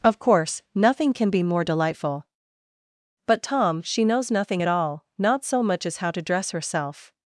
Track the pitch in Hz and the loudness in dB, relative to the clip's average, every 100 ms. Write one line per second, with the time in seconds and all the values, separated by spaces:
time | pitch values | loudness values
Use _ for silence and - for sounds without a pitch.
0 | 226 214 - 190 160 - _ 196 220 269 | 2 2 2 2 2 -8 _ 2 2 4
1 | 294 247 208 185 175 175 170 160 160 - | -2 2 2 2 0 0 0 0 0 -2
2 | 151 143 - _ _ _ _ _ _ _ | -6 -6 -10 _ _ _ _ _ _ _
3 | _ _ - 220 - 269 180 165 - - | _ _ -2 -2 0 0 0 0 -4 0
4 | 220 240 247 214 202 185 170 175 160 147 | 2 2 0 -2 -2 -2 0 0 0 -4
5 | _ - 202 269 - 254 220 180 170 - | _ -2 0 0 0 0 2 0 -4 -4
6 | 175 175 165 180 190 170 - 165 143 143 | -4 -4 -2 -2 -2 -6 -4 -4 -4 -10
7 | - _ | -20 _